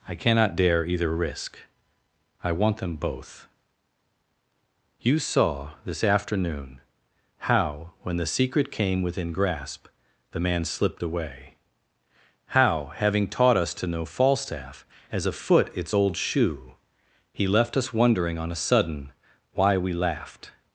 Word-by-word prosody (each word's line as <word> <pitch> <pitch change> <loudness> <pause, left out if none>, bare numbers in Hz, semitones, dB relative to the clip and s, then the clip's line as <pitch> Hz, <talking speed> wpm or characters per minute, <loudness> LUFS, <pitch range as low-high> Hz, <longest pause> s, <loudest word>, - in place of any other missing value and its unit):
I - - -6
cannot 115 -3 +3
dare 85 -3 +3
either 85 -2 -1
risk: 80 -4 -4 0.8
I 85 - 0
want 105 +5 +1
them 90 -6 -5
both. 75 - -7 1.5
You 135 +7 +3
saw, 70 - 0
this - - -3
afternoon, 90 -10 -1 0.6
how, 75 +3 0
when 90 -1 -3
the 85 - -2
secret 130 - +1
came 95 -5 0
within 90 -1 -3
grasp, 80 -7 -3 0.4
the - - -5
man 90 -1 0
slipped 85 - -2
away; 75 -5 -6 0.9
how, - - +3
having 105 -1 +1
taught 125 +4 +4
us 85 - -1
to 90 - -5
know 85 -1 -3
Falstaff 125 - -1 0.3
as - - -2
a - - +1
foot - - +2
its 90 +4 -3
old 100 -4 +2
shoe, 75 - 0 0.6
he 100 - -1
left 120 +6 +3
us 125 -2 -2
wondering 110 -8 +3
on 85 +1 -4
a 85 -3 -4
sudden 70 -4 +1 0.4
why 95 0 +4
we 90 -1 -2
laughed! 85 -3 -4
90 Hz, 135 wpm, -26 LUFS, 80-105 Hz, 1.5 s, taught